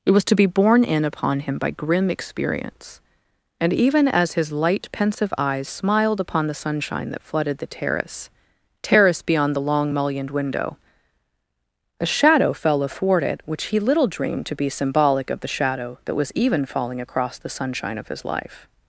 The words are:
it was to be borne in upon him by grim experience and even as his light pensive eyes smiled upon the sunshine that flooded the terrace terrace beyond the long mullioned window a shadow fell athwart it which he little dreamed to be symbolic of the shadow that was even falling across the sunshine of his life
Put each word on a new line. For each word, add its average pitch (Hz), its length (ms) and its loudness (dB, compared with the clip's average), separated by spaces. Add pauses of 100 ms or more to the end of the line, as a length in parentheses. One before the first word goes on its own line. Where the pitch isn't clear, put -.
it - 60 4
was 196 140 4
to 214 100 6
be 196 120 6
borne 214 360 6
in 156 220 2
upon 139 360 -2
him 139 180 -4
by 147 120 -2
grim 175 380 0
experience - 920 -8 (580)
and 170 120 2
even 277 360 4
as 175 260 2
his 156 180 -2
light 160 400 0
pensive 208 460 -2
eyes 139 320 -2
smiled 214 500 0
upon 160 280 -2
the 151 80 -4
sunshine 151 540 -6
that - 140 -10
flooded 143 360 -4
the - 80 -8
terrace - 600 -6 (520)
terrace 202 400 4
beyond 147 340 2
the 139 60 0
long 147 320 0
mullioned 139 380 -2
window 139 480 -4 (1200)
a 170 60 0
shadow 247 480 4
fell 147 280 0
athwart 180 420 0
it - 200 -4
which - 220 -8
he 214 140 -2
little 262 280 2
dreamed - 380 -6
to 147 100 -6
be 143 140 -2
symbolic 135 600 0
of - 120 -4
the 135 60 -8
shadow 131 580 -4
that - 100 -4
was - 180 -2
even 175 320 0
falling 123 360 -4
across 123 360 -4
the - 120 -12
sunshine 123 480 -6
of - 100 -10
his - 160 -8
life - 460 -8 (180)